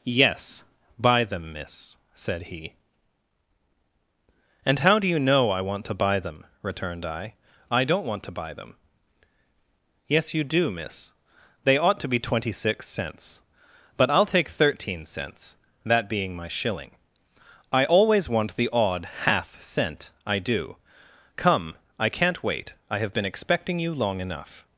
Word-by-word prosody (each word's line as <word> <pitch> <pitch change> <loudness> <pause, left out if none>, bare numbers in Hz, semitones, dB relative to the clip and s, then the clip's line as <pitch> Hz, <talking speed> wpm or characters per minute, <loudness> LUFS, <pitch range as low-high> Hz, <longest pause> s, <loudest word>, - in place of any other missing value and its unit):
'Yes, 125 +1 +3 0.3
buy 120 -1 +5
them, 85 -7 -8
miss' 75 -2 -11 0.2
said 85 - -4
he. 80 -3 -12 1.9
'And 135 +1 +3
how 190 +8 +7
do 195 - 0
you 170 -3 +2
know 135 -4 +5
I 95 0 -1
want 100 +3 -5
to - - -4
buy 100 0 +1
them,' 85 -4 -11 0.2
returned 85 -2 -6
I, 80 -1 -8 0.3
'I 120 +2 +4
don't 170 +4 +1
want 105 -4 -5
to - - -10
buy 80 -3 -8
them.' - - -16 1.3
'Yes 155 +1 +2
you 155 -1 0
do, 160 +1 +2
miss; 85 -5 -8 0.5
they 135 0 +7
ought 180 +7 +3
to - - -4
be 125 -2 +1
twenty 115 -3 -2
six 110 +3 -1
cents, - - -5 0.6
but 130 - +5
I'll 205 - +6
take 185 -4 +3
thirteen 100 - +1
cents, - - -6 0.3
that 115 -2 +3
being 100 -3 -3
my 85 -1 -10
shilling. - - -4 0.8
I 130 +1 +5
always 200 - +5
want 110 -5 0
the 120 - +1
odd 95 -7 +1 0.2
half - - +1
cent, - - -2
I 105 -1 +1
do. 90 - -3 0.6
Come, 80 -1 +2 0.2
I - - +3
can't - - +1
wait, - - -4 0.2
I 105 - -2
have 110 -3 -3
been 105 - -1
expecting 175 - -1
you 165 0 -2
long 100 -9 -2
enough.'" 85 -6 -10
115 Hz, 155 wpm, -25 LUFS, 95-145 Hz, 1.9 s, how